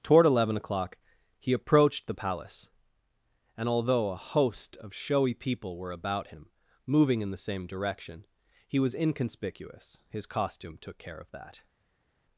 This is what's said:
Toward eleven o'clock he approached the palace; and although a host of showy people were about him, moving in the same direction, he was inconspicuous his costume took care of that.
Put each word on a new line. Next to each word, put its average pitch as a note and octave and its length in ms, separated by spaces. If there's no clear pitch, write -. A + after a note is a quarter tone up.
Toward E3 220
eleven A#2 320
o'clock F#2+ 400
he B2+ 140
approached D3 540
the A2 60
palace; - 560
and A2+ 140
although A#2+ 400
a F#2 60
host - 600
of G#2 160
showy C3+ 400
people A2 440
were F2+ 140
about G2 360
him, D2+ 240
moving C3 360
in G2+ 100
the F#2+ 60
same F#2 300
direction, F#2+ 580
he C#3 120
was C3 160
inconspicuous A#2+ 1040
his G#2+ 160
costume F#2+ 520
took - 200
care E2 200
of D#2+ 140
that. - 300